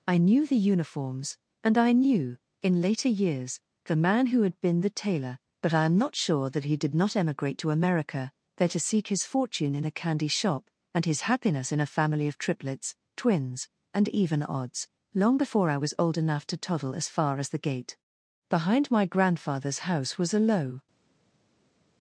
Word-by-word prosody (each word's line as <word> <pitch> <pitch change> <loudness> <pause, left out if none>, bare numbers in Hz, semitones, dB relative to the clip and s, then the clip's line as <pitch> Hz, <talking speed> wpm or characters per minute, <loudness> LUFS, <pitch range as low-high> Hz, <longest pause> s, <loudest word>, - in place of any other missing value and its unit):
I 180 -1 +4
knew 220 - +5
the 275 -3 +2
uniforms, 150 - -1 0.3
and 225 +1 +4
I 235 0 +6
knew, 240 - +3 0.3
in 180 -2 +3
later 220 +8 +1
years, 160 - -1 0.2
the 170 - -1
man 195 +11 +4
who 245 -1 +3
had 185 -3 0
been 175 -2 +2
the 205 - +1
tailor; 155 -12 -3 0.2
but 170 -2 +1
I 160 0 +4
am 165 +2 +3
not 270 +10 +2
sure 140 -7 +1
that 150 +2 -3
he 150 +1 0
did 150 0 -2
not 195 +6 +2
emigrate 150 -7 -1
to 160 - -2
America, 155 -5 0 0.2
there 180 - +3
to 175 - -2
seek 215 +6 0
his 195 -4 0
fortune 195 - -1
in 145 +2 -3
a 155 - -3
candy 155 -1 -2
shop, 145 -2 0 0.2
and 170 0 +1
his 155 -4 0
happiness 210 - 0
in 150 - 0
a 145 -2 -2
family 155 -2 +1
of 145 - -6
triplets, 135 -7 -4 0.2
twins, 140 - -1 0.2
and 205 +2 +3
even 165 -8 +1
odds, 135 -4 -5 0.3
long 215 +7 +4
before 225 - +2
I 145 - +1
was 145 +1 -2
old 165 -1 +2
enough 155 -2 -1
to 175 - -4
toddle 150 -6 -4
as 160 - -2
far 145 -5 0
as 140 -1 -4
the 155 -1 -6
gate. 130 -5 -5 0.5
Behind 205 - +2
my 215 -5 +4
grandfather's 155 -7 0
house 155 -9 -2
was 175 0 -1
a 210 - +4
low 170 - +1
165 Hz, 190 wpm, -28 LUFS, 145-200 Hz, 0.5 s, I